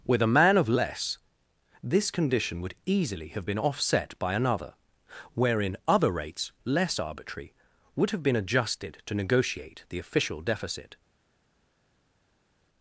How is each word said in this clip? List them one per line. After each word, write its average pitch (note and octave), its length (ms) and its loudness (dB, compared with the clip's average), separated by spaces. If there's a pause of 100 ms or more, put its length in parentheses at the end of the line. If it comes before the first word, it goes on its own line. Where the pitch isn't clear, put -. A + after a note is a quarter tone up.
With A#2 180 4
a A2+ 40 4
man D#3+ 300 6
of D3 100 4
less - 520 -2 (640)
this E3+ 280 0
condition A#2+ 500 0
would F2+ 140 -6 (100)
easily G2+ 440 0
have F#2 180 -6
been G2+ 120 0
offset C3+ 600 0
by F#2 160 0
another G#2+ 400 -2 (600)
wherein A2 420 2 (120)
other D#3+ 240 4
rates, D2+ 400 -6 (120)
less E3 340 -2
arbitrary, D2+ 540 -8 (440)
would F3+ 160 2
have E3+ 120 -6
been C3 120 2
adjusted A2 720 -2
to - 80 -6
negotiate G2+ 760 0
the F2+ 80 -6
official F2 420 -2
deficit. F2 560 -6 (1800)